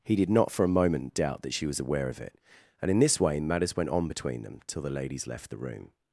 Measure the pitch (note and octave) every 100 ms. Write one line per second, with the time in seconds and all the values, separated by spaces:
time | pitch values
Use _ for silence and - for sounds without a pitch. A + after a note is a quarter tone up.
0 | - G#2 F2+ A2 - - F#2 F2+ F2+ D#2
1 | C2 - D2+ - C2+ - D2+ C#2 C2 C#2+
2 | B1+ - - _ _ - _ _ F2 G2+
3 | D3 - E2+ D2 D2+ E2+ F2 - D#2+ E2+
4 | E2+ - C#2+ A#1+ G#1+ B1 - E2 C#2+ C#2
5 | C2+ C2 B1 A#1 - G#1+ B1+ G#1+ G1+ _
6 | _